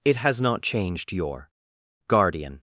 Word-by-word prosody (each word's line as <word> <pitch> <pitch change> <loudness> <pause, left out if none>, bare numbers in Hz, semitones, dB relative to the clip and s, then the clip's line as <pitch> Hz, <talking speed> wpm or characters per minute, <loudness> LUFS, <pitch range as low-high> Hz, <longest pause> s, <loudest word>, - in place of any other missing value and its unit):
"It 145 0 +5
has 140 -4 +2
not 120 -2 +1
changed 90 -7 -2
your, 70 -8 -6 0.6
guardian." 75 -4 +2
90 Hz, 130 wpm, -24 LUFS, 75-125 Hz, 0.6 s, It